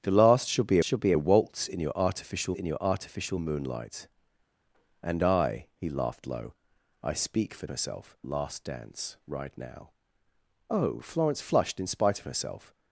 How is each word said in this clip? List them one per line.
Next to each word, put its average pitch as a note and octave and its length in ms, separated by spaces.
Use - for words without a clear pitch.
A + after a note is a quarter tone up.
The G2 80
last A2 380
shall A#2+ 160
be F#2+ 180
shall A#2+ 160
be G2 140
a D#2+ 80
waltz F#2 480
in - 120
your D2+ 160
artificial - 600
in - 120
your D#2+ 160
artificial F#2+ 580
moonlight. C#2 720
And E2+ 200
I," E2+ 460
he F2+ 100
laughed C2 380
low. A#1 260
"I D2+ 120
speak - 400
for - 140
herself - 560
last C#2+ 380
dance A1+ 540
right C#2 280
now." - 360
"Oh!" B2+ 300
Florence D#3 380
flushed - 400
in F#2+ 60
spite G2+ 320
of - 80
herself. - 480